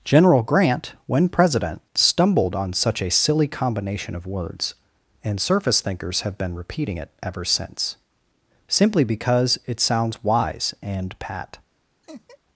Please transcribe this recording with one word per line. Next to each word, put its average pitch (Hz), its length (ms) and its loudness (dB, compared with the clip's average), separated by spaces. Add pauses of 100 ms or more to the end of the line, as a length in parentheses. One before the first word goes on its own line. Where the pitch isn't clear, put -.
General 151 380 8
Grant, 135 520 2 (120)
when 147 240 2
president, 117 520 2 (140)
stumbled 139 600 2
on 95 180 -2
such - 280 -2
a 92 100 -2
silly 151 360 2
combination 104 680 -4
of 87 100 -8
words, 92 480 -6 (500)
and 101 160 -4
surface 185 420 0
thinkers 92 400 -6
have 98 160 -6
been 90 180 -4
repeating 87 440 -6
it 78 140 -10 (140)
ever 90 220 -8
since, - 520 -6 (720)
simply 202 360 2
because 123 540 0 (100)
it 120 120 -6
sounds 117 440 0
wise - 580 0
and 95 380 -6
pat. - 400 -10 (960)